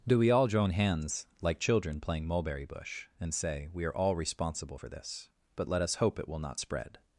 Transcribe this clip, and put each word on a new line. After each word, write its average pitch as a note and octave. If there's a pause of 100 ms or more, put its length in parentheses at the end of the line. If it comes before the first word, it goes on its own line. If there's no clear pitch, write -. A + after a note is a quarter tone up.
Do B2
we A#2
all C3
join G#2
hands, E2+ (140)
like E2
children F2
playing D#2+
Mulberry D#2
Bush, - (120)
and E2
say D2+
"We F2
are D#2+
all F#2+
responsible D#2+
for -
this; - (260)
but F#2+
let F2
us F2
hope -
it -
will D#2+
not D2
spread. - (200)